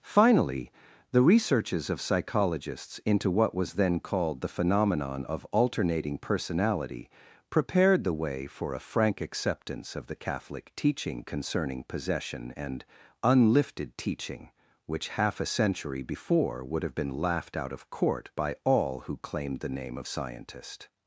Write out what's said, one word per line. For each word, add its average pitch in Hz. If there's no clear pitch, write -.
Finally, 117
the 127
researches 127
of 87
psychologists 85
into 104
what 101
was 90
then 90
called 82
the -
phenomenon 87
of 78
'Alternating 85
Personality' 82
prepared 180
the 90
way 71
for 73
a 65
frank 110
acceptance -
of 67
the 80
Catholic -
teaching 78
concerning 69
Possession 69
and 67
Unlifted 120
teaching -
which 80
half 107
a 80
century 80
before 67
would 78
have 78
been 71
laughed 82
out 67
of -
court 82
by 76
all 78
who 76
claimed 71
the 71
name 65
of 64
Scientist. 62